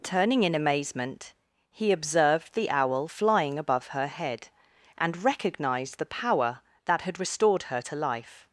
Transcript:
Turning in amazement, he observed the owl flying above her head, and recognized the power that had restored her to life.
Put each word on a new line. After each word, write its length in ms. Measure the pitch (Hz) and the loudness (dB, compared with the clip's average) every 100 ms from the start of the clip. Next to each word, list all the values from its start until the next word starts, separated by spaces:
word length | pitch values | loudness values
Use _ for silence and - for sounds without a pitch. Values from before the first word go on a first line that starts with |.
Turning 380 | - 185 202 254 | -2 0 2 2
in 120 | 185 | 2
amazement, 800 | 160 151 147 143 131 127 - - _ _ _ _ | 2 0 0 -2 -6 -8 -10 -18 _ _ _ _
he 220 | - 220 | -4 0
observed 640 | 180 151 165 147 160 - | 0 2 4 6 4 0
the 160 | - 220 | -4 0
owl 360 | 143 135 131 | 2 2 0
flying 540 | 156 - 214 214 147 143 | -4 0 2 4 2 -2
above 300 | 147 127 - | 0 0 0
her 180 | 143 139 | -6 -6
head, 400 | 147 156 117 - _ _ _ _ - | -4 -6 -6 -12 _ _ _ _ -4
and 280 | 165 170 | -4 0
recognized 720 | 226 277 196 - 139 127 135 - | -2 0 -4 -2 -2 -2 -6 -8
the 160 | 151 | -8
power 480 | - 240 180 120 123 _ _ | -6 0 2 0 -2 _ _
that 180 | - 170 | 0 0
had 160 | 185 180 | -2 -6
restored 460 | 185 - 214 185 | -8 2 4 4
her 160 | - 123 | 0 -6
to 160 | - | -4
life. 480 | 147 151 117 - - _ | -6 -4 -4 -8 -20 _